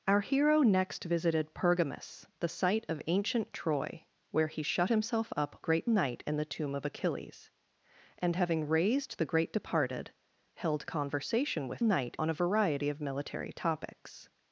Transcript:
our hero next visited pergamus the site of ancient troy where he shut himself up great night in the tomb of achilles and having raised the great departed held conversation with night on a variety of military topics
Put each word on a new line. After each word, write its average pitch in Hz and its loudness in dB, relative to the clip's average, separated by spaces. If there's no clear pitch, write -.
our 202 4
hero 294 4
next 185 4
visited 160 0
pergamus 175 0
the 170 -2
site 208 0
of 156 -4
ancient 202 0
troy - -2
where 160 2
he 151 -6
shut 180 0
himself 220 0
up - -2
great 165 0
night 151 2
in 151 0
the 151 0
tomb 147 -4
of 139 -4
achilles - -4
and 170 0
having 165 0
raised 190 0
the 160 2
great 165 0
departed 139 -2
held 151 -2
conversation 147 -2
with 123 -2
night 156 0
on 156 0
a 160 0
variety 175 0
of 147 -4
military 139 -6
topics - -6